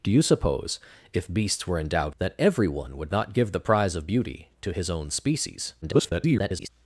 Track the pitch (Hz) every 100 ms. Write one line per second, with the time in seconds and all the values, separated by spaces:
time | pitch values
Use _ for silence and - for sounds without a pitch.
0 | - 117 - 170 85 67 - - - -
1 | - - - 90 104 - - 85 78 82
2 | 76 - 92 - 175 170 95 73 64 69
3 | 78 101 - 110 110 90 - 107 101 85
4 | 80 113 95 - - _ 101 92 87 82
5 | 76 - 139 156 - - - - 80 -
6 | - 85 165 120 98 92 - _